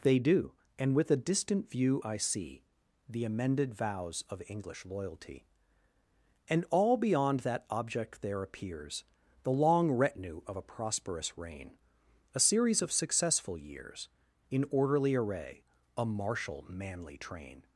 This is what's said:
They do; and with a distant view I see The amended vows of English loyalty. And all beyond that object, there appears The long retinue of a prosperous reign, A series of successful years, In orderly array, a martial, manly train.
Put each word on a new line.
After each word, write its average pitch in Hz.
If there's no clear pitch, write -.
They 131
do; 143
and 135
with 156
a 147
distant 190
view 131
I 110
see 71
The 117
amended 127
vows 98
of 90
English 98
loyalty. 90
And 165
all 214
beyond 139
that 117
object, 113
there 101
appears 82
The 135
long 156
retinue 92
of 98
a 95
prosperous -
reign, 78
A 131
series 226
of 165
successful -
years, 71
In 135
orderly 139
array, 95
a 120
martial, 101
manly 90
train. 67